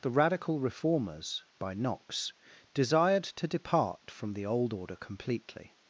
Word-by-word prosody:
The 135 Hz, -, 0 dB
radical 160 Hz, +4 st, +4 dB
reformers, 125 Hz, -, -1 dB
by 95 Hz, 0 st, -5 dB
Knox, 125 Hz, +3 st, -2 dB, 0.4 s
desired 165 Hz, +8 st, +5 dB
to 170 Hz, -, -4 dB
depart 165 Hz, 0 st, 0 dB
from 105 Hz, -3 st, -7 dB
the 100 Hz, 0 st, -6 dB
old 120 Hz, +2 st, +1 dB
order 95 Hz, -3 st, -7 dB
completely. 110 Hz, +5 st, -7 dB
125 Hz, 130 wpm, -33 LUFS, 105-160 Hz, 0.4 s, desired